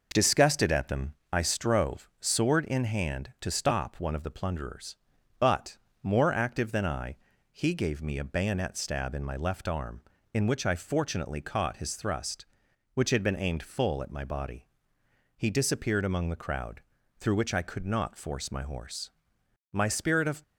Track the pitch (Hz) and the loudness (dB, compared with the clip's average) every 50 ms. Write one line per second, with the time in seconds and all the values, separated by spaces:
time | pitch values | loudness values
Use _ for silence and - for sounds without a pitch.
0 | _ _ - 107 98 - - - 143 151 147 - 110 85 80 69 67 - 73 67 | _ _ 4 4 6 6 8 8 8 6 8 4 4 4 4 2 2 0 -2 -2
1 | 67 69 - _ _ _ - 87 80 - - - - 117 117 107 82 67 - - | -2 -4 -6 _ _ _ 0 0 2 2 -2 0 2 4 4 4 4 2 -2 -8
2 | - _ _ _ - - - - 113 123 151 165 151 - 131 127 123 113 110 107 | -14 _ _ _ -2 0 2 4 4 4 4 2 2 0 0 0 0 0 0 0
3 | 90 76 69 65 67 - - _ - 90 - - - 139 120 101 69 - - - | 0 0 -2 -4 -6 -10 -12 _ -6 -4 -4 0 0 2 2 2 -2 -4 -6 -4
4 | 85 80 78 78 80 71 - - - 92 92 80 69 60 58 - - - - _ | -4 -2 -2 -2 -4 -6 -8 -4 -2 -2 -2 -2 -4 -8 -8 -12 -14 -16 -16 _
5 | _ _ _ _ _ _ _ _ 123 131 104 - - - - _ _ _ _ _ | _ _ _ _ _ _ _ _ 4 4 4 2 -2 -14 -20 _ _ _ _ _
6 | - 95 101 113 143 170 - 117 117 123 - - 120 110 110 107 101 85 71 64 | -2 2 2 4 4 4 2 0 -2 -2 0 -2 -2 0 0 -2 0 0 -2 -2
7 | 64 62 71 _ _ _ _ _ _ _ _ - - 160 175 160 110 80 73 71 | -4 -8 -10 _ _ _ _ _ _ _ _ -2 -2 -2 0 0 -2 -2 -2 -2
8 | 78 76 71 67 71 69 - 90 95 107 117 117 92 - - - - - 71 69 | -4 -4 -4 -4 -4 -2 -2 0 0 2 0 0 -2 -4 -4 -8 -6 -4 -2 -2
9 | 65 67 69 71 69 67 67 67 78 90 95 - - 90 82 78 64 58 58 58 | -2 -2 -4 -4 -4 -4 -4 -2 -2 -2 -4 -2 -4 -4 -4 -4 -4 -8 -10 -14
10 | _ _ _ _ _ _ - 110 104 107 139 - - 101 90 - - - 143 156 | _ _ _ _ _ _ 0 2 2 2 2 2 2 0 0 0 -2 0 0 0
11 | 151 - - 95 71 62 76 76 - - - 110 90 69 - - - - - - | 0 0 -2 -4 -2 -2 -6 -6 -8 -4 -2 0 0 0 -2 -6 -8 -8 -6 -4
12 | - 107 82 62 - - - - - _ _ _ _ _ _ _ _ _ _ 131 | -4 -4 -4 -4 -6 -8 -10 -10 -14 _ _ _ _ _ _ _ _ _ _ 0
13 | 131 - 127 110 95 104 98 - 95 90 82 78 - - - - 131 101 73 67 | 2 4 2 2 2 2 0 2 0 0 0 0 -4 -6 -2 0 0 0 0 -2
14 | 65 50 - 71 69 67 73 69 69 65 62 64 _ _ _ _ _ _ _ _ | -4 -6 -6 -8 -6 -4 -4 -6 -4 -6 -8 -12 _ _ _ _ _ _ _ _
15 | _ _ _ _ _ _ _ _ - 110 98 135 131 - 151 - - 120 107 104 | _ _ _ _ _ _ _ _ -2 0 2 2 2 2 0 0 0 0 2 2
16 | 95 95 92 90 85 82 82 - - - 71 65 60 57 57 - _ _ _ _ | 2 2 0 0 0 0 -2 -4 -4 -4 -4 -4 -4 -8 -10 -16 _ _ _ _
17 | _ _ _ _ - 110 101 101 113 - - 90 85 - - 98 92 98 110 113 | _ _ _ _ 0 2 2 2 2 2 0 -2 -2 -4 -8 -6 -2 -2 0 0
18 | 85 - - - - 78 71 65 - - 69 67 71 73 69 62 58 - - - | -2 -4 -6 -10 -8 -6 -6 -6 -6 -6 -6 -6 -6 -6 -8 -8 -10 -10 -10 -12
19 | - - _ _ _ _ _ _ _ _ _ _ _ _ - 196 202 214 208 - | -12 -12 _ _ _ _ _ _ _ _ _ _ _ _ -2 0 0 2 0 0
20 | - 160 160 160 156 151 143 - _ _ _ | 2 2 2 4 2 2 -2 -4 _ _ _